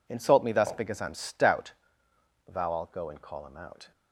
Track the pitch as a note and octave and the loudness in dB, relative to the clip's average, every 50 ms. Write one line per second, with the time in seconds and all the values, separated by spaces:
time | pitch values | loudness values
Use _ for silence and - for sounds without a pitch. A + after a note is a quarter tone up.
0 | _ _ B2 A#2+ - - C#3+ C3 A2+ A#2+ G#2+ G#2+ G#2 - F2+ - A2 G2 G#2 - | _ _ -12 -4 6 6 6 6 6 2 2 2 2 2 0 -8 -8 -8 -6 -8
1 | G2 - D#2+ - - - - - C#3+ A2 E2 - - - - _ _ _ _ _ | -8 -10 -8 -10 -14 -14 -2 2 4 4 4 2 -4 -14 -20 _ _ _ _ _
2 | _ _ _ _ _ _ _ _ _ - F2+ F#2 F2 E2+ E2+ E2 E2+ - _ F#2 | _ _ _ _ _ _ _ _ _ -12 -8 -6 -4 -2 -4 -4 -6 -8 _ -10
3 | E2+ D2+ D2 D2 - - D2+ D2 D2 C#2 C2+ D#2 F2 - - _ - _ _ _ | -10 -10 -12 -16 -16 -14 -14 -14 -14 -16 -18 -18 -18 -18 -18 _ -20 _ _ _
4 | _ _ | _ _